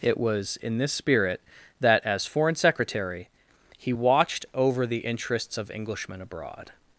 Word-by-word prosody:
It 120 - +1
was 105 -4 -1
in 115 -1 -4
this 140 +4 0
spirit 95 -11 +2 0.4
that, - - +6
as 100 0 0
Foreign 155 +8 +1
Secretary, 110 - 0 0.5
he 125 - -3
watched 125 +7 +3
over 130 -1 +2
the 115 -1 -4
interests 115 0 -3
of 110 -2 -7
Englishmen 105 -4 -8
abroad. 95 - -13
115 Hz, 145 wpm, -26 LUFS, 105-130 Hz, 0.5 s, that